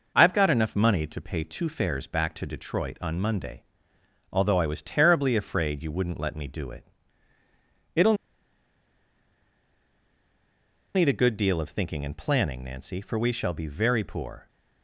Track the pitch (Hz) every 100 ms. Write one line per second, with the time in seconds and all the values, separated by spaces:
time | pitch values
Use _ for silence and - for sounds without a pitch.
0 | _ 120 170 208 190 127 110 101 113 92
1 | 78 - - 87 78 - 165 - 92 69
2 | - 82 80 - 73 78 - 104 71 -
3 | 82 85 104 107 71 58 _ _ _ _
4 | _ _ _ 95 98 92 80 76 - -
5 | 160 165 135 113 - 95 78 73 78 80
6 | 87 85 78 78 69 78 65 58 _ _
7 | _ _ _ _ _ _ _ _ _ -
8 | 202 214 _ _ _ _ _ _ _ _
9 | _ _ _ _ _ _ _ _ _ _
10 | _ _ _ _ _ _ _ _ _ 190
11 | 156 117 123 104 98 85 76 - 85 73
12 | 71 73 - 139 85 62 64 65 - 92
13 | - 113 120 117 98 82 78 73 117 120
14 | 95 87 62 55 - _ _ _